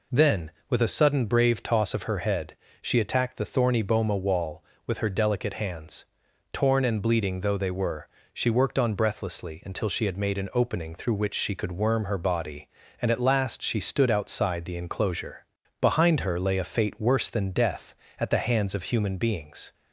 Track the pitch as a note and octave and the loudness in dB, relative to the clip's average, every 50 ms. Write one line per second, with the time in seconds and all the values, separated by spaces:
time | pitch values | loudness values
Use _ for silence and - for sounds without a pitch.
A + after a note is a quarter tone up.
0 | _ _ B2 B2 D#3 D3 A2 F#2 E2 E2 - _ _ _ C3 G#2+ A#2 G#2 - - | _ _ 2 4 4 4 4 0 -4 -8 -12 _ _ _ 2 4 4 4 4 4
1 | D#3 D3 C#3 C#3 A#2+ G2+ B2 A#2+ A#2+ A#2+ A#2 - _ - A#2+ A2 A2 - - G#2 | 4 4 4 2 0 2 4 4 4 4 2 0 _ 0 2 2 2 2 -2 -4
2 | - - G#2+ F2+ - A2 G2 F2 D2+ - - _ _ _ _ _ - - - A#2+ | -2 -2 -4 -2 0 0 -2 -2 -4 -8 -14 _ _ _ _ _ -6 0 2 2
3 | G#2 - - B2+ B2+ B2 _ - G#2+ - - C3 B2 B2+ B2 A#2 G#2+ G2 A2+ A2+ | 2 2 0 0 0 0 _ -6 -6 -2 0 2 2 2 2 0 2 2 2 2
4 | A2 G#2+ G#2 G2 F#2 G2 F#2+ F2 E2+ D#2 D2+ - _ _ _ _ _ - A#2 - | 2 2 0 0 0 0 0 0 0 -4 -8 -12 _ _ _ _ _ -4 -2 -2
5 | A#2 G#2+ F#2+ A2+ G#2+ G#2+ G#2 - - G#2 - - G#2+ F#2+ F2 D#2+ D#2+ E2+ - - | -2 -2 0 0 2 2 0 0 -2 -6 -4 -4 -6 -6 -6 -8 -8 -6 -6 -6
6 | - _ _ _ _ _ _ _ _ _ - - C#3+ C3+ C3+ C3+ C3 A#2+ A2+ G#2 | -6 _ _ _ _ _ _ _ _ _ -4 0 2 2 2 2 2 0 0 0
7 | G2 A2+ A#2 A2+ G2 F#2+ F#2 F#2 F2+ G2+ G2+ F#2+ G2 F#2 F2+ F#2+ F#2+ F2 D#2+ D2+ | 2 2 2 2 2 0 -2 -2 0 -2 0 0 -2 -2 -2 -2 -2 -2 -4 -6
8 | - _ _ _ _ _ _ - - B2 A2 B2 C3 B2+ - C#3 B2 A2+ G#2 F#2+ | -10 _ _ _ _ _ _ -2 -2 0 2 2 0 2 0 0 0 0 0 2
9 | A2 A2 - - - F2 - - - E2+ D#2 D#2+ - F#2+ F2+ - - G2+ - - | 0 0 0 -2 -6 -4 -4 -4 -6 -8 -10 -8 -8 -8 -4 -2 -2 -2 0 0
10 | A2+ G2 F2 G2 G2+ G2+ G2 G2 F#2+ F#2+ - B2 B2 - - F#2 D#2+ D#2+ E2 - | 0 -2 0 0 -2 0 0 -2 -4 0 0 0 0 2 0 -6 -4 -6 -10 -4
11 | - B2 A2 G2 G#2+ G#2 - - - - G2 - - F2 F2 F2 G#2 A2 A2+ A2+ | -2 -2 0 0 0 -2 -2 -4 -4 -4 -2 -4 -4 -6 -2 -2 0 0 0 0
12 | G#2 F2+ G2+ F2+ E2+ F#2 F2 E2+ D#2+ D#2 D2 D2 - _ _ - - - - _ | 0 -2 -4 -2 0 0 0 0 -4 -6 -10 -12 -14 _ _ -20 -20 -20 -10 _
13 | - A2+ A#2 - B2 C3 C3+ C3+ C3 B2 - - - - - G#2+ - - - - | -2 -2 0 2 2 2 2 2 0 -2 -4 -4 -4 -4 -2 0 -2 0 2 2
14 | C3+ A#2+ A2 G#2 G2+ - - - A2 F#2 F2 F2 E2+ F2+ F2 F2 F2 E2+ - - | 2 4 2 0 2 0 0 2 2 0 0 -4 -4 -6 -6 -6 -6 -6 -2 0
15 | A2 F#2+ F2 - - D2+ - - _ _ _ _ _ _ _ _ - A2+ - D3+ | 0 0 0 -2 -6 -10 -12 -16 _ _ _ _ _ _ _ _ 2 2 4 4
16 | E3+ F3 E3 B2 G#2 F#2+ F2 F2+ F#2 F#2+ F#2+ F#2+ F2+ - - - A2 G#2+ - - | 2 4 4 2 0 0 -2 0 0 0 0 0 -2 -2 0 0 0 0 -2 -2
17 | G#2+ A#2 C3+ B2+ - - - A2 G2 F#2+ F2+ - A#2+ G2+ - - - - - _ | 0 2 2 2 0 0 0 0 -2 0 0 0 0 0 -2 -6 -14 -18 -20 _
18 | _ - - - A#2 - - G2 - A#2 A#2+ A2 G#2 F#2+ G#2 F#2+ - - B2 A2+ | _ -20 -6 -6 -2 -2 0 -2 0 0 0 0 2 0 -2 -4 -2 0 0 0
19 | G#2 G2 F#2+ F2 A2+ A#2 G#2 E2 D2+ D2+ - - - - _ _ _ _ | 0 0 -2 0 0 0 0 -2 -6 -8 -6 -6 -6 -6 _ _ _ _